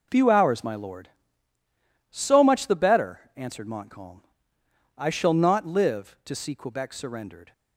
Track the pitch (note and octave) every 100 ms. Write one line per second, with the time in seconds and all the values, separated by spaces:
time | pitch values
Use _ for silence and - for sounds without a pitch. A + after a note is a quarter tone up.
0 | _ B3+ B3+ G#3 E3+ A2+ A#2 G#2+ G2+ F2+
1 | F#2 _ _ _ _ _ _ _ _ _
2 | _ - - C#4 C4+ C4 - F3 F#3 A3
3 | F#2+ F2+ _ - B2+ - G#2 A2 G#2 -
4 | F#2 F2+ _ _ _ _ _ _ _ -
5 | D3 - F3 E3 E3+ G#3 E3 F#3 F#3 G#2+
6 | G2 _ - C#3 - C#3 C3 B2 C3 -
7 | C3+ A#2 G#2 E2 F2 _ _